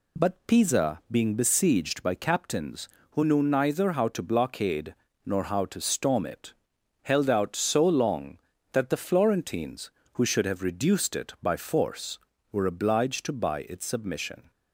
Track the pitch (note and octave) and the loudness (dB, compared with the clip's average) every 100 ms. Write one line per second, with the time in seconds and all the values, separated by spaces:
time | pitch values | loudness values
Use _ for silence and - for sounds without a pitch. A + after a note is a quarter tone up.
0 | _ - F3+ - - A#3 G3 A#2 D#2 D#2+ | _ 0 0 0 4 4 6 4 2 -4
1 | _ A#2 A2 G#2+ A#2+ - F#3+ G#2 D2+ - | _ 0 0 0 2 2 4 2 0 -4
2 | F2+ F#2 - F3 - F#2+ D2 - - _ | -2 -2 0 0 -2 -6 -6 -10 -16 _
3 | _ - D#3 D3 C#3+ C#3 C#3+ D3 G3 D3 | _ 0 2 4 2 2 0 0 0 0
4 | A2+ - F2+ A2+ B2+ - G2+ D2+ D#2+ - | -2 -2 -2 0 0 -2 -2 -2 -6 -16
5 | _ _ - G2 F2 G2+ F#2+ F2+ - - | _ _ -4 -2 0 -2 -2 -6 -4 -2
6 | C#3 B2 C#2+ - - _ _ _ _ _ | 0 0 -2 -10 -18 _ _ _ _ _
7 | - C#3 C#3 A2 G#2 - - D3+ F3 D3+ | 0 2 4 2 0 -4 0 2 4 4
8 | A2+ D#2+ C#2 - _ _ _ C3 B2+ D#3 | 2 -2 -8 -18 _ _ _ -2 0 -4
9 | - F3+ G#3+ G3 - F2 C#2+ B1 - _ | 2 2 4 2 -2 -6 -8 -12 -18 _
10 | _ - A#2 - G2 F#2 F#2 F2 D3 G3+ | _ 0 2 2 0 -2 -4 0 2 2
11 | - D2+ - - F2+ E2+ - D#3+ E2 - | 0 -4 -8 -6 -2 -2 -2 0 0 -4
12 | - - _ _ _ G2+ F#2+ F2 G#2 A2 | -12 -14 _ _ _ -2 -2 0 0 2
13 | C3 - - C3+ F2+ D2 - F2+ - A#2+ | 0 -4 -6 -4 -2 -4 -8 -10 -6 -6
14 | G2+ D2+ - - - _ _ | -6 -8 -8 -12 -20 _ _